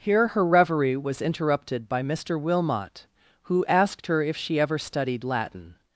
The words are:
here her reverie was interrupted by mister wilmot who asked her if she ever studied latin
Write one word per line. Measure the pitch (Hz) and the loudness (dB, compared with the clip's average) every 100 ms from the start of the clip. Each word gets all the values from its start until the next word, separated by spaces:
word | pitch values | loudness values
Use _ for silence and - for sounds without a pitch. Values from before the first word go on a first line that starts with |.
here | 208 208 233 | 2 2 2
her | 226 | 2
reverie | 175 175 170 156 135 135 | 4 6 6 2 0 0
was | 139 135 | -4 -4
interrupted | 147 - 151 143 - 123 110 | -4 -2 0 0 -2 -6 -4
by | 127 | -4
mister | 135 156 - | -2 -6 -4
wilmot | 165 156 175 165 113 92 - - _ _ _ | -4 0 0 0 -2 -4 -16 -20 _ _ _
who | - 180 - | -2 -2 2
asked | 180 202 - - | 2 2 -2 -2
her | 160 | 0
if | 151 | 0
she | 156 - 156 | -4 -2 0
ever | 147 151 | 0 -2
studied | - 147 131 123 | -4 -4 -2 -4
latin | 127 127 107 92 82 85 _ | -2 -2 -4 -10 -18 -20 _